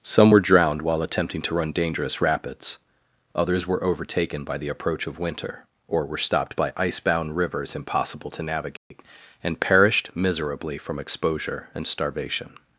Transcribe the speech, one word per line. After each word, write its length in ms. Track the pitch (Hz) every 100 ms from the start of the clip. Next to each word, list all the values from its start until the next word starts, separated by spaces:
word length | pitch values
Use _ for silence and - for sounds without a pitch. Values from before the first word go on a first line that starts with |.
Some 280 | - - 107
were 100 | 104
drowned 420 | 90 90 80 76
while 200 | 80 80
attempting 400 | 80 - 82 80
to 140 | -
run 180 | 85 78
dangerous 480 | 78 85 80 69 -
rapids. 580 | 80 78 69 65 - - _ _ _ _ _
Others 320 | - 85 90 87
were 160 | 92
overtaken 640 | 92 85 - - 85 73
by 120 | 69 71
the 120 | 73
approach 380 | 71 - 78 -
of 120 | 76
winter, 460 | 87 76 - - _ _ -
or 160 | 82
were 120 | 71 76
stopped 380 | - 85 69
by 160 | - 71 -
ice 240 | 92 -
bound 340 | 90 82 78
rivers 400 | 80 87 78 71
impossible 560 | 73 69 71 - 76 -
to 140 | -
navigate, 580 | 80 78 73 - _ - _ - - _
and 160 | 90 78
perished 520 | - 95 101 - -
miserably 640 | - 92 80 76 71 78
from 240 | 71 - 73
exposure 680 | 71 - 85 78 - 69 -
and 140 | - 78
starvation. 680 | - 71 73 65 - - - _